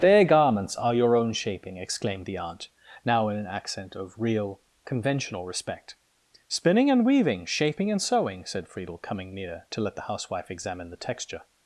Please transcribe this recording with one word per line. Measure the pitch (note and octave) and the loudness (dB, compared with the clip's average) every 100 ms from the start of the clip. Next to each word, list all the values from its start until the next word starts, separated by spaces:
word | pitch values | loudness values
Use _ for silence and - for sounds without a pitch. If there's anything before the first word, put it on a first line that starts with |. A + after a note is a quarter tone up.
"Their | F3+ G#3 | 8 8
garments | F3 D#3 D3 G#2 F#2+ - | 8 6 6 2 -2 -2
are | A#2+ | 0
your | A#2+ A#2+ | 4 6
own | A#2+ A#2 | 4 2
shaping!" | G#2+ - F2 F#2+ F2+ | -2 -4 -6 -10 -12
exclaimed | F#2 - A2 F#2+ | -8 -4 -4 -4
the | F#2 F#2 | -6 -6
aunt, | E2+ F2+ - _ - - | -8 -10 -16 _ -20 -8
now | A#2+ A#2 G#2+ | 0 2 2
in | G#2 | -2
an | |
accent | G2 G2+ - - F#2+ | -6 -8 -8 -10 -10
of | - F#2+ G#2 | -12 -12 -4
real, | A#2 A2 G2+ G2 _ _ | 0 0 -2 -8 _ _
conventional | - B2+ C3+ C#3 - G2 | -8 -4 -2 -2 -4 -8
respect. | F2+ - - F2 - - _ _ _ _ _ | -8 -8 -8 -12 -14 -20 _ _ _ _ _
"Spinning | - E3 G#3 C#4 | 0 4 4 6
and | B3+ | 4
weaving, | A#3 C#4 F3 F#2 | 6 4 4 0
shaping | E2+ - D3+ D3+ G3+ | -4 -2 -2 0 -2
and | G#3 | -2
sewing," | - A#3+ C3+ F#2 | 0 0 0 -6
said | - G2 E2+ | -8 -8 -8
Friedel, | - F2+ E2+ | -10 -10 -12
coming | - G2+ F#2+ | -8 -8 -8
near | G2 F#2 E2+ _ | -10 -10 -10 _
to | - | -4
let | G2+ | -4
the | - - | -6 -8
housewife | G#2 - F2+ - | -8 -6 -8 -8
examine | F2+ G2+ F2+ F2 | -10 -8 -8 -12
the | F2 | -10
texture. | - A#2 - E2 - _ | -8 -8 -10 -14 -16 _